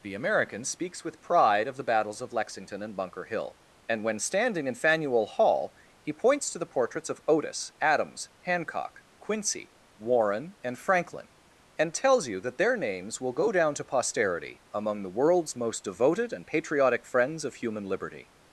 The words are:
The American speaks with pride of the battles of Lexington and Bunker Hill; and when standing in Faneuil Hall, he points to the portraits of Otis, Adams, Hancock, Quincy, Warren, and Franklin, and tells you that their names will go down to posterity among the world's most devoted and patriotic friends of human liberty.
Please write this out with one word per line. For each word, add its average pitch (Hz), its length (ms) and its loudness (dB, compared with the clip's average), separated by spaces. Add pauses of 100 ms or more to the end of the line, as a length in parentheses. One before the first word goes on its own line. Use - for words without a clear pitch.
The 101 140 -10
American 131 480 -2
speaks - 400 -8
with - 180 -12
pride 123 460 4
of 127 100 -10
the 139 60 -10
battles 110 380 0
of 123 120 -10
Lexington 104 480 -6
and 107 140 -10
Bunker 92 300 -6
Hill; 90 340 -6 (280)
and 110 160 0
when 110 140 0
standing 190 480 -2
in 127 80 -2
Faneuil 139 540 2
Hall, 95 480 2 (260)
he 151 100 -8
points 269 380 2
to 190 100 -10
the 165 60 -4
portraits - 420 -2
of 127 200 -8
Otis, - 520 0
Adams, 139 600 0
Hancock, 170 600 -6 (180)
Quincy, - 540 -6 (260)
Warren, 113 640 0
and 123 160 -6
Franklin, - 480 -2 (500)
and 160 160 0
tells 254 360 4
you 95 100 -4
that 120 180 -6
their 233 200 2
names 101 420 -6
will 127 140 -4
go 175 180 2
down 160 240 2
to 147 80 -8
posterity 98 880 0
among 104 320 -2
the 92 140 -6
world's 160 400 2
most 117 260 -4
devoted 160 480 2
and 95 160 -12
patriotic 139 580 2
friends 131 380 0
of 127 120 -6
human 107 280 -6
liberty. 87 480 -8 (220)